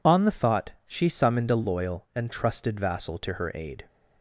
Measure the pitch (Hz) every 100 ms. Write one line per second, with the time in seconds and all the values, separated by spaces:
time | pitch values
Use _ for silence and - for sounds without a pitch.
0 | 170 180 208 - 120 104 - - _ -
1 | 175 - 120 120 120 113 104 90 90 87
2 | _ 123 117 - 117 - 117 104 98 87
3 | - 82 - 87 85 - 78 65 - _
4 | _ _